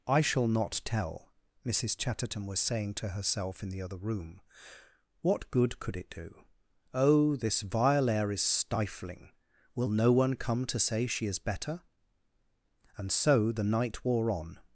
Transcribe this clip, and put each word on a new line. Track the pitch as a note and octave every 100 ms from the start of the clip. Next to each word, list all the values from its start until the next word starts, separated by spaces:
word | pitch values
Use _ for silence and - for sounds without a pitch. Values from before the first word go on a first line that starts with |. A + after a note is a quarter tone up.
| -
"I | C#3+
shall | D#3 - A#2
not | A2+ G#2 -
tell," | - A2 E2 E2 - _ _ _
Missus | B2 A2 A2+
Chatterton | - C3 A2+ A#2+ A2 G2
was | F#2+
saying | - A#2 G#2
to | G2+ G#2+
herself | F#2 G2+ - F#2+ F#2
in | G2
the | F#2+
other | F#2 F#2
room; | G#2 G#2+ E2 F2 _ - - - - _ _ _
"what | F3 G3 -
good | B2 B2 -
could | -
it | F#2 -
do? | - E2+ - - _ _ _ _
Oh! | B2+ C#3 D3+ D3+
this | C#3 A2+ -
vile | G2 A2 B2+ C#3+ B2+
air | G#2+ G#2
is | G2+
stifling. | - - - G#2 G#2 - F2+ F2 - _ _ _ _
Will | - A#2+
no | G#2+ A#2
one | B2 C3
come | C3 - A#2+
to | B2+ A#2
say | - A2+
she | A#2+ - G#2+
is | G2
better?" | - G2 - E3+ _ _ _ _ _ _ _ _ _ _ _ -
And | F#2+
so | - D#3 C3 A2
the | A2
night | G#2 A2+ A#2+ -
wore | B2+ A#2+ A2+
on. | F2+ D#2+ - -